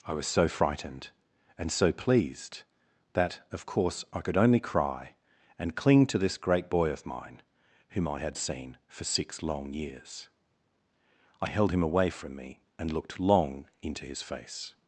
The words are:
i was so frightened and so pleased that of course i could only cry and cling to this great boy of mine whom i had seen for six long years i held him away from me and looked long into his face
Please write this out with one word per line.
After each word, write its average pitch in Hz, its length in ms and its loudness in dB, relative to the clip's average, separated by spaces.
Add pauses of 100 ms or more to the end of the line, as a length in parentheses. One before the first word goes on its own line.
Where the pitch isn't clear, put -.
i 82 80 -4
was 76 140 -4
so 87 200 4
frightened 73 640 -2 (480)
and 82 140 -6
so 87 200 4
pleased - 720 0 (500)
that 90 280 0 (100)
of - 140 -10
course - 460 0
i 92 100 -6
could 85 160 0
only 120 220 6
cry 69 560 -2 (440)
and - 160 -4
cling 139 320 8
to 113 100 -2
this 92 200 2
great 90 320 0
boy 85 200 2
of 71 160 -6
mine 62 360 -10 (480)
whom 87 180 -2
i 71 120 -4
had 73 180 -6
seen 65 400 -8 (100)
for - 180 -14
six - 380 -6
long 71 300 -4
years 71 560 -10 (1120)
i 82 80 -4
held 98 220 2
him 92 100 2
away 85 280 2
from 69 260 -10
me 65 240 -16 (180)
and 80 140 -4
looked - 280 -6
long 80 480 2 (140)
into 73 240 -8
his 69 160 -12
face - 540 -12 (120)